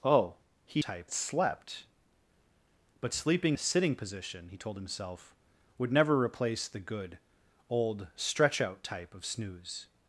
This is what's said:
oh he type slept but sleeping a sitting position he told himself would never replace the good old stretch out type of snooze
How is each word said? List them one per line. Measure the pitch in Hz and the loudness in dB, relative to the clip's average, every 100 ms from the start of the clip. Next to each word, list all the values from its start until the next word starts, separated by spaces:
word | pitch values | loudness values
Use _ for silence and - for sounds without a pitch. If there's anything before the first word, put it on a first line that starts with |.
oh | 165 147 90 - _ _ | 8 6 4 -6 _ _
he | _ 151 | _ -2
type | 143 90 - | -2 -6 -8
slept | - - 143 160 - - - - _ _ _ _ _ _ _ _ _ _ _ | -6 -2 0 0 -2 -12 -16 -16 _ _ _ _ _ _ _ _ _ _ _
but | 123 | -6
sleeping | - 151 180 165 | -2 2 4 4
a | 143 | 2
sitting | - 180 180 | 2 2 2
position | 120 101 98 - 92 87 | 0 -6 -8 -10 -12 -12
he | 95 | -8
told | 110 101 | -8 -6
himself | 95 - 95 90 - _ _ _ _ - | -8 -8 -8 -8 -16 _ _ _ _ -4
would | 123 | 4
never | 139 151 143 | 6 6 6
replace | 120 - 120 113 - | 4 0 -2 -2 -6
the | 104 | -10
good | 90 107 95 87 _ _ _ _ _ | -8 -8 -8 -14 _ _ _ _ _
old | 120 113 104 92 - | 0 0 -2 -10 -8
stretch | - - 147 - | -6 4 4 4
out | 107 - | -2 -4
type | - 95 87 | -10 -10 -10
of | 95 | -12
snooze | - - 104 90 90 - - _ | -10 -6 -8 -8 -12 -14 -14 _